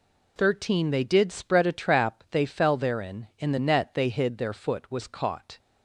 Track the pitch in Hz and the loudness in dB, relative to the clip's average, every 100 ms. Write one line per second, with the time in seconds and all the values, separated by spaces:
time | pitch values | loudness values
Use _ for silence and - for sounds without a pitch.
0 | _ _ _ - 196 202 - 185 160 139 | _ _ _ 0 0 0 -2 0 0 0
1 | 127 190 196 - - 180 175 170 - 143 | 4 4 2 -4 2 2 2 -2 2 2
2 | 113 _ _ 160 143 - 156 143 127 117 | 2 _ _ -2 -2 0 0 2 -2 -4
3 | 92 98 117 _ 151 135 139 147 - - | -6 -12 -14 _ -4 -2 2 0 0 -2
4 | 131 117 123 117 113 104 - 110 - 127 | -2 0 -2 -2 -6 -4 -6 -6 -6 -10
5 | - - 117 80 - - _ _ | -10 -6 -6 -6 -16 -20 _ _